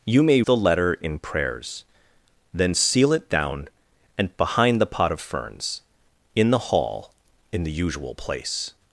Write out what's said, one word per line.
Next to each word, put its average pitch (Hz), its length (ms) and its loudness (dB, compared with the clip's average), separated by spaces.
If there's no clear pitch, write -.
You 123 180 4
may 143 180 6
the 123 160 4
letter 87 380 2
in 78 260 -6
prayers, - 640 -6
then 90 220 0
seal 135 380 2
it - 180 -2
down 71 400 -2
and 98 200 -2
behind 117 440 2
the 104 60 4
pot 85 240 -2
of 80 80 -6
ferns - 640 -10
in 110 160 4
the 123 180 0
hall 55 440 -2
in 87 140 -2
the 78 80 -4
usual 73 420 -4
place." - 580 -8